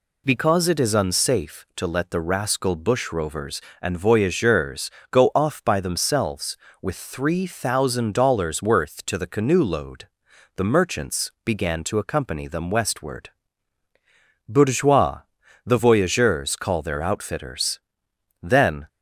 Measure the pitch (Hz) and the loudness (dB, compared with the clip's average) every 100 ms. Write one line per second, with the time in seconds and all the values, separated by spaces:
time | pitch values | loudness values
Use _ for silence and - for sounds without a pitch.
0 | _ _ 135 127 156 170 170 151 117 107 | _ _ -2 2 4 4 2 2 2 2
1 | 92 90 - 117 76 - _ - 90 87 | 2 0 0 0 -2 -14 _ -6 -2 -2
2 | 87 87 82 95 104 - 95 82 90 127 | -2 -4 -2 -2 -2 -2 -2 -2 0 -2
3 | - 82 78 76 71 - - - 87 87 | -2 -4 -4 -6 -10 -12 -14 -10 -6 0
4 | 101 113 95 - 117 104 69 65 - - | 4 4 4 2 2 2 0 -8 -12 -14
5 | _ 127 127 139 151 - - 101 90 87 | _ 4 4 4 0 -2 0 0 -2 -4
6 | - 143 90 69 - - - _ 92 - | -2 0 -2 -6 -12 -12 -20 _ -8 -8
7 | - - 143 175 185 - 131 131 135 123 | -14 -4 -2 -2 -6 -6 -2 0 0 0
8 | 113 101 135 120 85 76 104 107 73 - | -2 2 2 2 -2 -2 2 2 0 -8
9 | - 92 85 - 113 180 120 78 67 65 | -8 -6 -6 -4 2 2 2 -2 -6 -16
10 | - _ _ _ _ - 95 151 180 - | -20 _ _ _ _ -4 0 2 0 -4
11 | 67 - - _ - 107 90 82 80 107 | -6 -6 -8 _ -6 -2 -2 -4 -2 -4
12 | - 151 135 76 71 82 87 110 104 - | -2 -4 -4 -8 -6 -6 -2 -2 -2 -6
13 | 73 62 - _ _ _ _ _ _ _ | -10 -14 -16 _ _ _ _ _ _ _
14 | _ _ _ _ - 113 139 120 143 139 | _ _ _ _ 0 4 4 4 4 4
15 | 78 69 _ _ _ _ - 117 117 110 | 4 -2 _ _ _ _ 0 4 6 6
16 | 90 - 117 78 69 - - 85 78 73 | 4 2 2 2 -4 -6 -2 -2 -2 -4
17 | 85 104 - 82 65 64 - - _ _ | -2 -4 -6 -10 -10 -6 -6 -6 _ _
18 | _ _ _ _ 87 127 107 76 73 _ | _ _ _ _ 2 4 4 0 -12 _